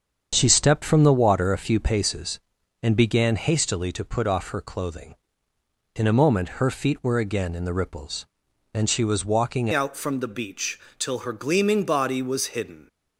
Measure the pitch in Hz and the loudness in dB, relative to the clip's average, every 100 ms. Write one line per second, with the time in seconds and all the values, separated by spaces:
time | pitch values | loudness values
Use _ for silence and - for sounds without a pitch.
0 | _ _ _ - 123 - 139 151 - 156 | _ _ _ 0 4 4 4 2 4 6
1 | 147 131 113 95 92 98 - 107 - 110 | 6 6 4 4 2 -2 0 0 2 0
2 | 95 78 80 - _ _ _ _ 117 107 | -2 -4 -10 -12 _ _ _ _ 0 2
3 | 117 117 117 110 - 160 - 92 90 - | 4 4 2 0 0 0 0 -2 -4 -6
4 | - - 104 92 - 104 - - 90 78 | -6 -2 0 -2 -4 -10 -8 -6 -6 -8
5 | - - _ _ _ _ _ _ _ - | -18 -20 _ _ _ _ _ _ _ 0
6 | 110 113 151 101 90 - 135 - 135 147 | 2 6 4 2 -2 -2 -2 0 -4 -2
7 | 123 120 107 101 90 85 87 90 87 - | -2 -2 -2 -2 -2 -4 -4 -2 -4 -8
8 | 78 - - _ _ _ _ 113 107 - | -12 -12 -12 _ _ _ _ -2 0 0
9 | 110 104 101 107 117 131 117 147 139 - | 0 0 0 0 0 -2 0 0 -2 -6
10 | 151 135 123 107 104 92 - - - _ | -6 -4 -6 -8 -10 -8 -8 -8 -18 _
11 | - 123 123 110 131 185 202 214 165 147 | -6 -6 -6 -6 0 2 2 2 0 0
12 | 127 131 127 135 - 123 92 78 - _ | 0 -2 -2 -4 -4 -6 -8 -12 -20 _
13 | _ | _